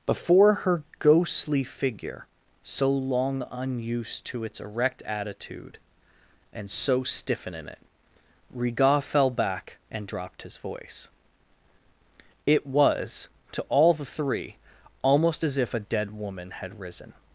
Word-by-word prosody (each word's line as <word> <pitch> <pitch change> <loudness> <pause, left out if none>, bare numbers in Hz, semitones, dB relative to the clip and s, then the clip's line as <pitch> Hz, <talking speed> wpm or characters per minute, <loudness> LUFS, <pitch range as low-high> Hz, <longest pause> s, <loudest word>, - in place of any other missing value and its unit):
Before 195 +4 +6
her 180 -5 0 0.2
ghostly 150 -2 +4
figure, 130 -3 -5 0.4
so 135 -1 +1
long 135 -1 0
unused 120 -2 -4
to 120 -3 -5
its 110 - -6
erect 120 +5 -2
attitude, 105 -1 -7 0.8
and 100 -1 -9
so 130 +5 +3
stiffen - - +1
in - - -10
it, - - -13 0.7
Rigaud 130 +4 +3
fell 140 -1 +3
back 125 - -3
and 105 -2 -6
dropped 90 -2 -8
his - - -7
voice. - - -6 1.4
It 150 -1 +3
was, 140 +1 +2 0.2
to - - -4
all 165 +4 +6
the 150 -2 -8
three, 140 0 -4 0.5
almost 150 +4 +3
as 145 -3 +1
if 125 -3 0
a 120 - 0
dead 105 0 -2
woman 95 -3 -8
had 100 +2 -10
risen. 90 -2 -8
130 Hz, 130 wpm, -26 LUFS, 110-145 Hz, 1.4 s, Before